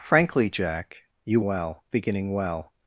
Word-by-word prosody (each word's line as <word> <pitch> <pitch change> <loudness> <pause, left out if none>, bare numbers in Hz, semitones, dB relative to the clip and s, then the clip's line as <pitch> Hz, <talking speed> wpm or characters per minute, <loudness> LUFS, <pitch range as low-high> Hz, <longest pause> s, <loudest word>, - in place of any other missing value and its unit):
Frankly, 155 -8 +5
Jack, 90 -3 -3 0.2
you 110 0 +3
well 85 -5 -3
beginning 100 -2 -1
well." 90 -5 -3
100 Hz, 125 wpm, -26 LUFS, 85-110 Hz, 0.2 s, Frankly